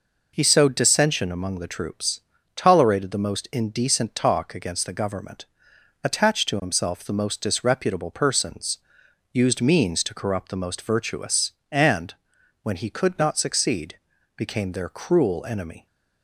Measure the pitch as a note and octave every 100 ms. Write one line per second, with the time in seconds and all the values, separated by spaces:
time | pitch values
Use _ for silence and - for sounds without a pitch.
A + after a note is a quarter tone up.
0 | _ _ _ - C#3+ E3 C#3+ B2+ A#2+ -
1 | D3+ - F#2 F2 F#2+ F#2 E2+ - E2 -
2 | - - _ _ _ - F#3 F3+ A#2 G2
3 | F#2+ G#2 G2+ G2 - B2 A2 A2+ B2 -
4 | A#2 - C3 E2+ - F2+ F2 F2 - F2+
5 | G#2+ G2 E2+ E2+ - _ _ _ _ _
6 | - - G#3+ - - G#2 F#2 - F2+ F2+
7 | - G2+ G#2 - G#2+ - A#2+ B2+ A#2 F#2
8 | E2+ - C#3+ - - - - - _ _
9 | _ _ _ B2+ B2 - A#2+ F3 F#2+ E2
10 | - - G2+ F#2 - F#2+ F2+ - - A2+
11 | - - G2+ - - _ _ C#3+ D3+ F#2+
12 | F2 - _ _ _ _ A2 F#2+ A2+ -
13 | F#3 - D3+ - C#3 - - G2 D#2 -
14 | _ _ _ - A2 A2 G2 F#2 F2 -
15 | - F3 A#2 E2+ - A2 E2 - _ _
16 | _ _